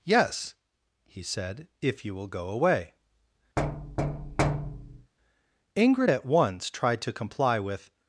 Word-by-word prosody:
Yes,' -, -, +3 dB, 0.5 s
he -, -, -16 dB
said, 95 Hz, -, -6 dB
if 135 Hz, -3 st, -1 dB
you 105 Hz, -3 st, -7 dB
will 100 Hz, +1 st, -8 dB
go 90 Hz, -2 st, -7 dB
away.' 110 Hz, +4 st, +2 dB, 2.8 s
Ingrid 255 Hz, +4 st, +6 dB
at 130 Hz, 0 st, +3 dB
once 140 Hz, -, +3 dB
tried 120 Hz, -3 st, 0 dB
to -, -, -4 dB
comply 120 Hz, +1 st, +1 dB
with 100 Hz, -1 st, -7 dB
115 Hz, 110 wpm, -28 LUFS, 100-140 Hz, 2.8 s, Ingrid